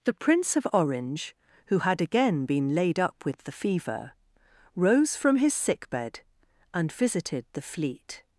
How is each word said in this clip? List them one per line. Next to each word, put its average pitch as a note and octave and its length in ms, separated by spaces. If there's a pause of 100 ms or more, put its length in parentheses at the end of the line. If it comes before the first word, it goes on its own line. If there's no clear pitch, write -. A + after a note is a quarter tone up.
The - 120
Prince E4+ 400
of D4 180
Orange, C#3 640 (320)
who F#3 180
had F#3 160
again F3 460
been C#3+ 260
laid F3 260
up - 240
with - 200
the - 80
fever, F3 640 (640)
rose A#3 400
from C#4 220
his C#4 160
sickbed - 680 (500)
and E3 180
visited E3+ 640
the - 100
fleet. - 640 (140)